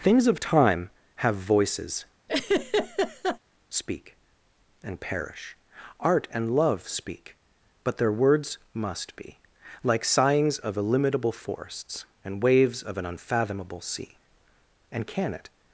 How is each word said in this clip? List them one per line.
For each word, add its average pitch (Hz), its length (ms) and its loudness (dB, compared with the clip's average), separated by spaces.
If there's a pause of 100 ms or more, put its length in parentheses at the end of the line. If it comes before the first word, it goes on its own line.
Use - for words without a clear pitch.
"Things 233 220 6
of 214 160 2
Time 98 520 4 (240)
have 113 200 2
voices: 98 680 0 (1600)
speak - 480 -8 (680)
and 92 160 -10
perish. - 560 -10 (420)
Art 165 320 0
and 113 240 -2
Love 139 320 0
speak; - 480 -12 (480)
but 123 140 -4
their 110 160 2
words 139 460 2 (140)
must 104 440 -8
be - 240 -18 (420)
Like 113 220 2
sighings 143 540 2
of 104 180 -4
illimitable 123 560 0
forests - 720 -10 (180)
And 98 200 -6
waves 127 400 4
of 98 140 -8
an 90 100 -4
unfathomable 95 760 -4
sea." - 400 -12 (720)
And 113 160 -6
can 151 260 -4
it - 140 -16 (240)